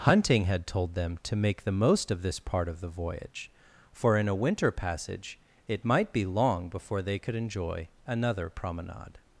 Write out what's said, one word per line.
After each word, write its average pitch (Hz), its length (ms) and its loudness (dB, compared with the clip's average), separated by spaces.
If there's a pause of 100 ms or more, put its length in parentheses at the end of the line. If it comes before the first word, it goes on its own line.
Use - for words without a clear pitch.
Hunting 135 400 6
had 90 200 2
told 90 300 -2
them 87 260 -2
to - 140 -4
make 104 280 2
the 101 80 0
most 117 380 4
of 90 140 -2
this 92 160 -2
part 87 280 -2
of 82 140 -8
the 87 60 -8
voyage, - 640 -8 (400)
for 110 260 4
in 104 100 2
a 101 60 2
winter 127 380 2
passage 92 680 -6 (300)
it 107 180 -4
might 147 260 2
be 104 140 0
long 92 440 0
before 98 340 -6
they 98 160 -2
could 117 160 -6
enjoy 87 520 -4 (200)
another 117 420 -2
promenade. 85 680 -8 (220)